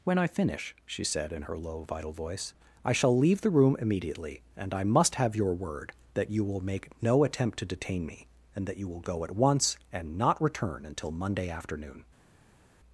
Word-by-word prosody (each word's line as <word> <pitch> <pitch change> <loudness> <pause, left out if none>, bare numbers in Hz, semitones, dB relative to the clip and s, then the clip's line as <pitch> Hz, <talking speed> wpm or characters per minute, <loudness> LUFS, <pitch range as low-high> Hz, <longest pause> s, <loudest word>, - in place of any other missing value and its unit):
"When 180 -1 +3
I 180 - +4
finish," 175 +2 -1
she - - -6
said 75 +2 -1
in 80 -3 -7
her 75 - -7
low 80 0 -8
vital 80 0 -7
voice, 80 +2 -7 0.3
"I 125 - +1
shall 125 +1 +5
leave 165 +10 +5
the 220 - +3
room 135 -2 +7
immediately 100 -7 -3 0.2
and 95 -1 -6
I 95 0 -2
must 115 +12 +6
have 120 -5 +1
your 100 -4 +2
word 85 -5 -7 0.2
that - - -1
you 110 0 +1
will 100 -1 -3
make 95 0 -5
no 125 +5 +6
attempt 125 -5 0
to - - -6
detain 90 -2 -4
me, - - -15 0.3
and 100 - -4
that 95 0 -6
you 100 0 -6
will 85 -1 -9
go 85 -1 -4
at 85 +3 -7
once 135 - +5 0.2
and 80 -2 -7
not - - +3
return 155 -1 -2
until - - -7
Monday 95 +2 -3
afternoon. 80 -4 -10
95 Hz, 205 wpm, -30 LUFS, 85-125 Hz, 0.3 s, room